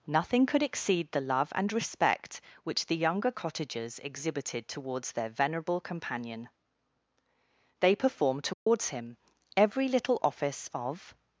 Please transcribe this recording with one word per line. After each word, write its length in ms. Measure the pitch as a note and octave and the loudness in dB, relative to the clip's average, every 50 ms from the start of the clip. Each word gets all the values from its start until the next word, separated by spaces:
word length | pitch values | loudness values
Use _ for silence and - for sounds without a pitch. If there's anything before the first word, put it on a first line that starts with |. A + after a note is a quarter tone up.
| _ | _
Nothing 400 | - D3 D#3+ F3 - - B3 C4 | 2 2 2 2 4 4 4 4
could 160 | B3+ - C#4+ D4 | 6 6 4 4
exceed 480 | C4+ - - - - F#3+ E3+ E3 - | 4 0 -2 2 2 2 2 2 0
the 100 | - D3 | -2 -2
love 300 | C3+ C3 C3 C3 D3 - - | 0 2 2 2 2 0 0
and 180 | - G3 G#3 | -2 0 0
respect 720 | G#3+ A#3 - - - _ F3 C3+ - - - - - - _ - - - _ | 0 -2 -2 -4 0 _ 4 4 4 2 -4 -16 -18 -18 _ -20 -20 -10 _
which 240 | E3 - - - | -4 -4 -4 -2
the 80 | - E3 | -2 -2
younger 360 | E3 E3 D#3+ F3 G3 G#3 B3+ | 0 2 0 0 0 -2 -2
cottagers 680 | B3 - - D#3+ - - D#3 - - A#2 A2+ A#2 - - | -2 -2 -8 -6 -4 -4 -6 -4 -4 -6 -6 -6 -10 -10
exhibited 680 | - C#3+ C3+ - C#3+ D#3+ C#3+ D3 C3 - - A#2+ A2 | -12 -10 -10 -4 -4 -4 -4 -4 -8 -4 -6 -6 -6
towards 440 | - - D3 C3+ C3 B2+ B2+ B2 - | -6 -10 -8 -6 -4 -4 -4 -4 -4
their 180 | - A#2+ A2+ A2+ | -4 -4 -6 -4
venerable 500 | A2+ - C#3 D3 D#3+ E3 D#3+ - F3 F3+ | 0 0 0 0 0 -4 -2 -2 -4 -4
companion. 720 | _ - E3+ E3+ - - B2+ A#2+ A#2+ A#2 A2+ A2+ A#2+ - _ _ _ _ _ _ _ _ _ _ _ _ _ _ _ _ _ _ _ _ _ _ _ _ _ _ | _ -6 -8 -6 -6 -6 -6 -6 -6 -8 -10 -10 -12 -14 _ _ _ _ _ _ _ _ _ _ _ _ _ _ _ _ _ _ _ _ _ _ _ _ _ _
They 140 | - F#3 G3+ | 4 4 4
performed 480 | - - C4 - - D#3 C3 C3 C#3+ - | 4 2 0 2 2 0 0 0 0 -4
towards 460 | - F#3+ _ _ A3 A#3 A3 - - | -6 -8 _ _ 0 2 2 0 -6
him 280 | - A#2+ A#2 A#2 A#2+ _ _ _ _ _ _ _ - | -6 -8 -10 -10 -14 _ _ _ _ _ _ _ 4
every 300 | F#3+ G#3 G#3 - C4 C4+ | 4 4 4 4 -2 0
little 320 | C4 B3+ B3 - - B3 - - | 2 2 0 2 2 0 2 2
office 460 | C#3+ - - D3+ C#3+ C3+ - - - - | 0 0 0 -4 -4 -4 -6 -12 -10 -8
of 420 | C3+ A#2+ B2 D3+ F#3 - - - _ _ _ _ _ | -4 -4 -4 -6 -6 -12 -20 -20 _ _ _ _ _